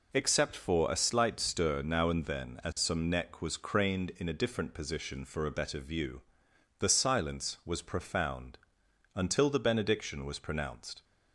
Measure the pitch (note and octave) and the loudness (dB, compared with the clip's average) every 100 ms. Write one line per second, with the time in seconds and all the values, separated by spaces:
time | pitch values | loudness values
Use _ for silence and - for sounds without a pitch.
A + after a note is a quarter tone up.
0 | _ C3+ - - D3 - - E2+ D#2 E2+ | _ 0 4 2 2 0 2 4 4 2
1 | - A#2 A#2 - - - E2 C#2 C#2+ E2 | 2 4 2 2 -4 2 2 2 0 2
2 | E2+ E2+ D2 C#2+ B1+ B1+ E2 - - E2 | 4 2 0 -4 -6 -8 -6 -2 -2 0
3 | E2 F2 - - E2 - - G#2+ G2 F#2 | 2 0 -2 -6 -6 -6 0 2 2 0
4 | F2+ - F2 D#2 A#2+ - D#2+ - D2 D#2 | -4 -4 -6 -2 -2 -2 -6 -6 -6 -4
5 | - C2+ C2+ D#2 D2+ D2 D2 D2+ C2+ E2 | -6 -8 -8 -4 -2 -2 -4 -6 -4 -2
6 | C#2 C2 _ _ _ _ _ _ G2+ - | -2 -6 _ _ _ _ _ _ 2 4
7 | C3 B2+ D2+ C#2 - - - E2+ - F2+ | 4 2 0 -4 -6 -8 -4 -4 -2 -6
8 | - F#2+ D2+ B1+ B1 - _ _ _ _ | -2 0 0 -4 -10 -18 _ _ _ _
9 | _ G2+ F2+ - C#3+ C#3 B2 A2+ G2+ G#2+ | _ -2 0 4 4 4 4 2 2 0
10 | - D2 C#2 D2+ - D2+ C#2 A#1 - - | 0 -6 -6 -6 -4 -4 -4 -8 -14 -16
11 | _ _ _ | _ _ _